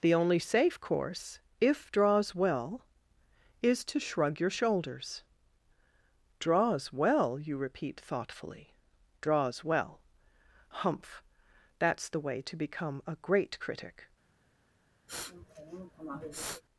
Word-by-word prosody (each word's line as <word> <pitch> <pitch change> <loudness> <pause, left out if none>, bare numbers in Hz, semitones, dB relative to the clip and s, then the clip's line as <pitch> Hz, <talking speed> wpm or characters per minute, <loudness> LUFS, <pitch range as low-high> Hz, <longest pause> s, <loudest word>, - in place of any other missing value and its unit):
The 170 0 +6
only 170 +1 +5
safe 265 - +3
course, - - -4 0.2
if 280 +5 +3
'draws 205 0 +5
well,' 185 - -1 0.8
is 245 +1 +4
to 295 - -1
shrug 150 - 0
your 180 +3 +2
shoulders. 195 - -1 1.1
'Draws 170 - +3
well?' 135 -2 +3
you 150 -2 -5
repeat 135 -1 -6
thoughtfully. - - -9 0.4
'Draws 145 -5 +1
well? 160 0 0 0.7
Humph!' - - -4 0.6
That's - - +2
the 160 - -3
way 135 -3 -4
to 155 - -9
become 150 -3 -5
a 160 - -6
great 190 +5 +1
critic!" - - -10
170 Hz, 100 wpm, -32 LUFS, 145-205 Hz, 1.1 s, The